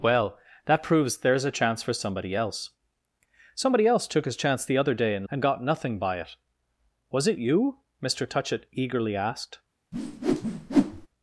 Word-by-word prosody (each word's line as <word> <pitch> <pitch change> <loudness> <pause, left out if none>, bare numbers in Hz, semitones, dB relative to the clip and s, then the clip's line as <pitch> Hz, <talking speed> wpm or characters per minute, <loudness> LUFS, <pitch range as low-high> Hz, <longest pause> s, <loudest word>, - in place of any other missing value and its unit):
"Well, 115 -3 +3 0.3
that 155 +1 +4
proves 155 -6 +2
there's 130 +2 +3
a 140 - 0
chance 115 -2 +1
for 120 - -1
somebody 95 -5 -4
else." 105 0 -3 0.8
"Somebody 250 -4 +3
else 230 -3 +4
took 155 -2 0
his 130 -4 -3
chance 135 -1 0
the 135 - +1
other 140 -1 +3
day 110 -2 +1
in 100 -1 -5
And 140 - -3
got 140 -3 +1
nothing 140 -5 -1
by 95 -2 -2
it." 85 - -13 0.7
"Was 130 +2 0
it 225 - +3
you?" 205 - +2 0.2
Mister 130 0 -1
Touchett 135 +1 -3
eagerly 120 -5 -2
asked. 100 - -5
130 Hz, 160 wpm, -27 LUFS, 115-145 Hz, 0.8 s, that